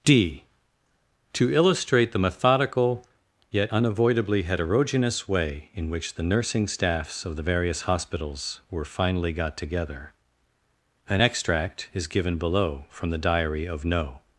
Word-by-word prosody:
D. 115 - +5 0.9
To 125 - +2
illustrate 145 -9 +5
the 110 - -2
methodical, 125 +6 +3 0.4
yet 105 0 0
unavoidably 115 -2 +2
heterogeneous 120 - +1
way 75 -6 -2
in 80 -2 -6
which 85 0 -5
the 85 - -5
nursing 105 +3 +1
staffs 85 -5 -2
of 80 -4 -6
the 80 - -7
various 90 0 0
hospitals 75 -5 -4
were 75 - -6
finally 90 +1 -1
got 80 -2 -4
together, 75 -5 -6 1.0
an - - +3
extract - - +1
is 90 -5 -4
given 90 0 -1
below 85 -4 -1
from 85 - -6
the 80 - -2
diary 80 -1 0
of 85 -3 -7
No. 80 -5 -2
90 Hz, 135 wpm, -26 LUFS, 80-110 Hz, 1.0 s, D